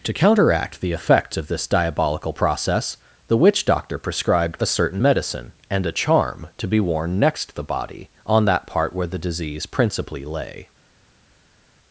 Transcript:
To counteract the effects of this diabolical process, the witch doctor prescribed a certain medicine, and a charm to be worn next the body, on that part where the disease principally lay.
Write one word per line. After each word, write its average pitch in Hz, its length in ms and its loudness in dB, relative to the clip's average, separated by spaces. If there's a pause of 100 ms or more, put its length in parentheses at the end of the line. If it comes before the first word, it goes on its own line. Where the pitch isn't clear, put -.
To 110 100 -4
counteract 165 680 2
the 90 120 0
effects - 440 2
of 78 100 -6
this 82 200 -4
diabolical 80 680 0
process, 87 640 -2 (300)
the 117 100 2
witch 185 280 4
doctor 76 340 0
prescribed 85 600 0
a 107 60 0
certain 87 380 0
medicine, 90 520 0 (160)
and 98 160 -2
a 85 80 -2
charm 127 640 0
to 104 120 -4
be 107 100 4
worn 87 400 0
next - 360 0
the 73 100 -8
body, 65 440 -6 (160)
on 110 200 4
that 95 200 2
part 80 280 -2
where 90 160 -2
the 90 100 -6
disease 80 480 -6
principally 85 580 -2
lay. 69 440 -8 (1200)